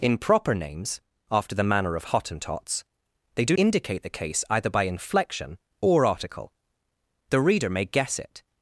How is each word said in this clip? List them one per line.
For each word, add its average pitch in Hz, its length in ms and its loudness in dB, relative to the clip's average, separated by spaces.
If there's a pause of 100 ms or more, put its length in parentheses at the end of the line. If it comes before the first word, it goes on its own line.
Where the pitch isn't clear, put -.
In 120 160 2
proper 202 380 2
names, 80 440 -8 (300)
after 104 240 0
the 101 100 0
manner 98 320 2
of 82 100 -6
Hottentots, - 800 -4 (520)
they 120 100 0
do 151 100 4
indicate 190 460 0
the - 80 -10
case - 400 -6
either 110 200 2
by 104 140 2
inflection 90 760 -4 (220)
or 175 240 6
article: - 480 -2 (800)
the 135 100 4
reader 151 300 2
may 92 140 0
guess 131 340 -2
it. - 240 -14 (200)